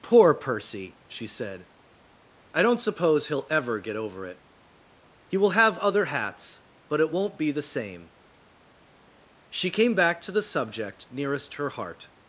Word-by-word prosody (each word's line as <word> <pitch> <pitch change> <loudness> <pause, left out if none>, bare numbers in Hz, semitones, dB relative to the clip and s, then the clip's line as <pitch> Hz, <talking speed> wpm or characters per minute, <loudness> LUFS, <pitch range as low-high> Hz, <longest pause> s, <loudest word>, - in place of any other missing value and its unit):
"Poor 475 +1 +8
Percy!" - - -4
she - - -9
said. - - -5 0.9
"I - - +3
don't 235 0 +4
suppose 170 -9 +2
he'll 145 -2 -4
ever 120 -9 0
get 110 +1 -7
over 100 -3 -8
it. 90 0 -15 0.8
He 190 - -1
will 205 0 +4
have 220 +1 +6
other 205 -1 +2
hats, - - -3 0.3
but 150 0 -1
it 155 0 +3
won't 195 +3 -2
be 155 -1 0
the 150 +1 -4
same." 95 - -3 1.4
She 185 - +1
came 220 +4 +3
back 170 -1 +3
to 190 - -2
the 210 +1 +1
subject 110 - -3
nearest 140 +2 -5
her 145 0 -4
heart. - - -11
155 Hz, 155 wpm, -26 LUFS, 120-200 Hz, 1.4 s, Poor